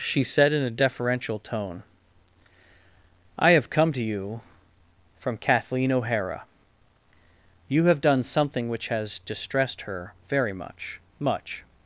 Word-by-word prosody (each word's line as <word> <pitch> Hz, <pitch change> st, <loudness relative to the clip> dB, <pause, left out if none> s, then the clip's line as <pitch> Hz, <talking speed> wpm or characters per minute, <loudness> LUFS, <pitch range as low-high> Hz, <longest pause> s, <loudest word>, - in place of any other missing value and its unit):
She 140 Hz, -, +2 dB
said 145 Hz, +3 st, +5 dB
in 150 Hz, -2 st, +1 dB
a 125 Hz, -, -2 dB
deferential 125 Hz, -2 st, 0 dB
tone: 100 Hz, -4 st, -7 dB, 1.5 s
"I 165 Hz, -, +7 dB
have 155 Hz, -8 st, +5 dB
come 160 Hz, 0 st, +3 dB
to 130 Hz, -, -4 dB
you, 110 Hz, 0 st, -5 dB, 0.7 s
from -, -, -5 dB
Kathleen 130 Hz, +1 st, +1 dB
O'Hara. 115 Hz, -7 st, -1 dB, 1.2 s
You 155 Hz, +5 st, +3 dB
have 175 Hz, -5 st, +5 dB
done 140 Hz, -4 st, +4 dB
something 135 Hz, -3 st, 0 dB
which 115 Hz, -1 st, -4 dB
has 110 Hz, -4 st, -2 dB
distressed 120 Hz, +7 st, -2 dB
her 90 Hz, -3 st, -10 dB
very 130 Hz, -7 st, 0 dB
much 90 Hz, -2 st, -11 dB, 0.2 s
much. -, -, -3 dB
125 Hz, 125 wpm, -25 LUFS, 110-140 Hz, 1.5 s, I